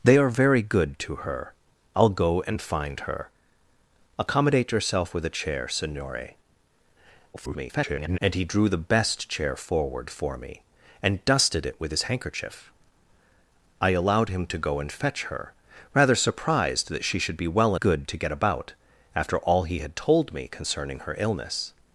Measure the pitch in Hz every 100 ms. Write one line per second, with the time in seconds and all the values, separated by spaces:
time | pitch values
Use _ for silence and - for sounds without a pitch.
0 | 120 139 135 120 135 131 107 101 76 69
1 | - 71 71 65 - _ _ _ _ 95
2 | 110 92 85 87 - 107 - 80 73 69
3 | - - - _ _ _ _ _ _ _
4 | _ - 107 147 143 135 120 110 - 95
5 | 87 87 80 - - 71 62 - 80 73
6 | 67 62 64 - _ _ _ _ _ _
7 | _ - _ - - 71 65 - 143 71
8 | 78 92 98 90 87 104 107 90 80 110
9 | 110 - - - 73 64 - 82 69 64
10 | - - 73 64 60 - _ _ - -
11 | 98 98 - 135 - 85 65 - 80 78
12 | - 127 - - - - - _ _ _
13 | _ _ _ _ _ _ _ _ 95 90
14 | 92 107 110 92 87 85 76 71 73 -
15 | 143 - - - - _ _ - - 139
16 | 135 120 - - - 151 76 65 - 76
17 | - 90 - 82 85 92 113 90 101 78
18 | 69 80 78 73 104 76 - - _ _
19 | _ - 78 90 - 90 82 87 76 -
20 | - 165 151 69 64 - - - 69 65
21 | - - 110 90 - - - _ _